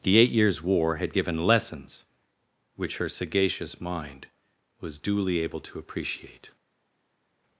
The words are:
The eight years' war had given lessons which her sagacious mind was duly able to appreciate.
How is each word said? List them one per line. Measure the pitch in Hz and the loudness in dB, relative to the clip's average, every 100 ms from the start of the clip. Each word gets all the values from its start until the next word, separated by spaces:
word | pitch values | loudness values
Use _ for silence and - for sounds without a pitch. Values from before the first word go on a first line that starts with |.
The | 95 104 | 6 6
eight | 123 | 6
years' | 117 107 85 | 6 2 2
war | 85 92 80 80 | 0 2 2 0
had | 90 | 0
given | 92 87 82 90 | 0 0 0 4
lessons | 113 - 71 67 - _ _ _ _ _ _ _ - | 2 2 -12 -12 -16 _ _ _ _ _ _ _ -8
which | 87 - | -6 -4
her | 85 | -6
sagacious | - 87 98 98 - 82 - | -4 -2 2 2 0 -8 -8
mind | 87 85 73 69 - _ _ _ _ _ | -6 -6 -8 -14 -20 _ _ _ _ _
was | 85 73 | -10 -6
duly | - 101 95 87 | -2 0 0 0
able | 80 80 | -2 -6
to | - 80 | -8 -12
appreciate. | 78 - 76 - - - - _ _ _ _ _ _ _ _ _ _ | -8 -6 -6 -8 -14 -20 -20 _ _ _ _ _ _ _ _ _ _